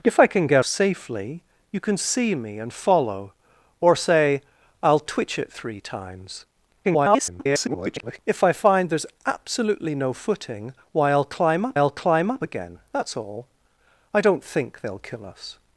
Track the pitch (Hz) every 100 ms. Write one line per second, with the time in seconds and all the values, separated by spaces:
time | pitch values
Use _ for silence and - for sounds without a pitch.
0 | 233 - 262 202 147 139 - - 196 180
1 | - 110 101 165 _ _ _ 196 - 196
2 | - - 233 160 107 104 117 - - 180
3 | 120 98 98 _ _ _ _ _ 170 165
4 | - 160 147 139 _ _ _ _ 160 151
5 | - - - - 131 - 120 104 - 104
6 | 95 92 95 - _ _ _ _ 196 160
7 | 143 247 - 87 135 143 - 104 92 -
8 | 117 - - - 185 156 208 190 180 156
9 | - _ - - - - 214 208 165 143
10 | 131 123 - 202 - 104 113 - _ 160
11 | 143 143 143 - 165 165 240 147 143 -
12 | 180 160 190 262 - 110 87 85 _ 285
13 | - 131 104 104 127 _ _ _ _ _
14 | _ 208 208 156 - 165 117 - 113 98
15 | - 117 98 - - - _